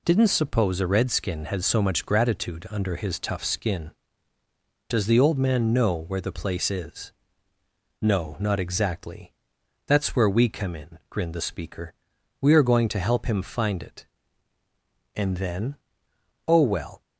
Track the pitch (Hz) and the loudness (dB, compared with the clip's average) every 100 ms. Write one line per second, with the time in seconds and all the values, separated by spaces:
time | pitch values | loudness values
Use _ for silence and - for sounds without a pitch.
0 | - 180 226 - 147 117 101 90 90 101 | 2 4 4 2 0 2 2 0 2 2
1 | 123 - - 82 87 98 - 113 101 90 | 2 -2 -4 -6 -6 -4 0 0 2 -2
2 | - 104 120 107 - 80 - 101 95 87 | 0 2 2 0 -6 -8 -8 -4 -4 -2
3 | 101 - - 90 - - 110 92 78 _ | -4 -6 -6 -6 -6 -4 -2 -4 -6 _
4 | _ _ _ _ _ _ _ _ _ 117 | _ _ _ _ _ _ _ _ _ -2
5 | 101 117 147 139 131 127 113 123 113 82 | 4 4 4 2 0 2 2 2 2 0
6 | 85 95 92 - 98 90 - 98 82 - | -4 -4 -4 -6 -4 -4 -2 -4 -6 -14
7 | - _ _ _ _ _ _ _ _ _ | -20 _ _ _ _ _ _ _ _ _
8 | 107 95 87 - 104 98 90 90 101 85 | 2 2 -2 -6 -2 -2 -2 -2 -2 -2
9 | 87 85 92 _ _ _ _ _ - 143 | -10 -14 -16 _ _ _ _ _ 0 2
10 | - 131 107 101 120 - 95 82 76 80 | 2 2 4 4 2 0 -6 -6 -12 -18
11 | _ 107 85 85 - - 82 - 85 _ | _ -6 -4 -4 -8 -8 -10 -10 -12 _
12 | _ _ _ _ 139 160 123 120 113 101 | _ _ _ _ 4 6 6 4 2 0
13 | 90 120 - 101 92 - 107 92 - - | 0 0 0 -2 -2 -2 -2 -2 -8 -16
14 | - _ _ _ _ _ _ _ _ _ | -20 _ _ _ _ _ _ _ _ _
15 | _ - 98 92 92 90 120 143 _ _ | _ -4 -2 -2 -4 -4 -6 -8 _ _
16 | _ _ _ _ - 165 127 90 71 - | _ _ _ _ 2 4 4 0 -4 -14
17 | _ | _